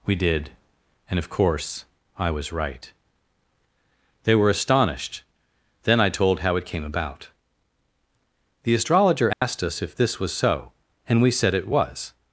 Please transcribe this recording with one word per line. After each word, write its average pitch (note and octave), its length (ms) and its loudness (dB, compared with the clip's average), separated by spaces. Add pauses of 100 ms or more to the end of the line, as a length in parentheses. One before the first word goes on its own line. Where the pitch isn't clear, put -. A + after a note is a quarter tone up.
We G2+ 100 2
did, E2 360 0 (580)
and F2+ 100 0
of D#2+ 100 -8
course - 560 -2 (320)
I F2 140 -2
was D2+ 220 -8
right. D2+ 380 -8 (1300)
They A2 120 4
were G#2 140 4
astonished; G2+ 760 0 (600)
then A#2 160 4
I G2+ 100 2
told F#2 320 2
how F2+ 140 0
it F2+ 100 -4
came D#2+ 180 -8
about." D2+ 460 -8 (1300)
The A#2 100 2
astrologer D#3 580 2
asked - 320 -4
us E2+ 200 -4
if E2+ 160 -8
this A#2+ 200 0
was F#2 160 -4
so, E2 380 -2 (380)
and A#2 120 4
we B2 100 4
said G2+ 220 0
it F#2+ 140 -2
was. A2 460 -4 (200)